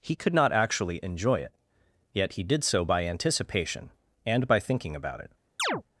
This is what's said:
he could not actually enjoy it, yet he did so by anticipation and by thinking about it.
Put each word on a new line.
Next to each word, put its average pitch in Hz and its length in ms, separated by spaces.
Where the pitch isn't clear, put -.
he - 140
could - 180
not 151 180
actually 104 520
enjoy 95 320
it, 73 180
yet 95 200
he 95 120
did 143 200
so 90 200
by 87 200
anticipation - 840
and 123 220
by 110 100
thinking 90 380
about 67 240
it. - 100